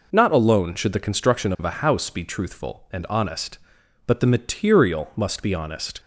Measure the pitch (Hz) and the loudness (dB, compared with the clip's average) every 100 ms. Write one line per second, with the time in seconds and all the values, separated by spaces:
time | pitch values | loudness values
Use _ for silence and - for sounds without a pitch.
0 | _ 202 233 147 113 107 87 87 104 98 | _ 2 4 4 6 4 2 -2 -2 -2
1 | 104 101 127 120 104 92 87 - 151 165 | -4 0 0 2 -2 -2 -4 -2 0 0
2 | - - 85 - 90 - 62 - - 92 | -2 -8 -8 -8 -8 -8 -12 -12 -12 -12
3 | - 110 95 - - - _ _ _ _ | -4 -4 -4 -6 -12 -14 _ _ _ _
4 | - 120 123 120 - - 208 208 104 78 | -2 2 2 2 -2 -4 4 6 4 0
5 | 76 - 101 - 107 87 78 78 - - | -6 -4 -4 -4 -4 -4 -6 -10 -10 -12